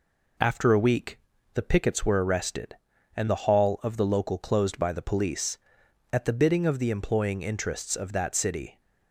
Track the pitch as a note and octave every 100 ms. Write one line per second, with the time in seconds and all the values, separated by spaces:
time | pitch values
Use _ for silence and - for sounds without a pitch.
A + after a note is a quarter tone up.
0 | _ _ _ _ A#2 - B2 G#2+ A#2+ A#2
1 | - - _ _ _ - - F3 - -
2 | G#2+ G2 F#2 F2+ - - - - _ _
3 | _ - A2 G2 - G#2 G2+ G2 A#2 A2
4 | G2+ G2+ G2 F#2 - A2 G2 - F2 E2
5 | - G2+ G2 C#2+ - - _ _ _ _
6 | _ B2 - A#2+ D3+ F3 E3+ C3+ A#2+ G2+
7 | - A2 G#2 G2 E2+ G#2+ F#2+ D2 - -
8 | F#2+ G2 F2+ - G2+ E2+ B1 _ _ _
9 | _